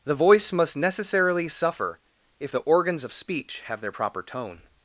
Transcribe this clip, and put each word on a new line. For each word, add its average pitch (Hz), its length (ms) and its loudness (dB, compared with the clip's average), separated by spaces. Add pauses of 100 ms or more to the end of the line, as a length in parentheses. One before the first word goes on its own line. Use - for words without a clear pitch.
The 147 120 0
voice 196 360 6
must 170 260 0
necessarily 180 720 0
suffer, 139 520 -4 (400)
if 139 140 -8
the 127 80 -2
organs 165 440 2
of 113 80 -10
speech - 540 -8
have 110 160 -8
their 101 100 -6
proper 98 320 -4
tone. 101 420 -10 (200)